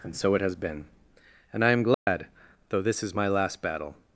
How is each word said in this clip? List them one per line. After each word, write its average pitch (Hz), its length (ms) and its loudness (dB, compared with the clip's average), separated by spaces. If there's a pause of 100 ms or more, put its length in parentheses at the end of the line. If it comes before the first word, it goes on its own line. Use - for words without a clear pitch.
And 82 120 -10
so 98 200 4
it 95 60 2
has 92 140 0
been. 80 300 -6 (680)
And 110 100 0
I 117 80 6
am 120 120 4
glad, 104 440 0 (420)
though 98 120 0
this 107 220 0
is 98 100 -6
my 101 140 0
last 98 340 0
battle." 76 340 -6 (200)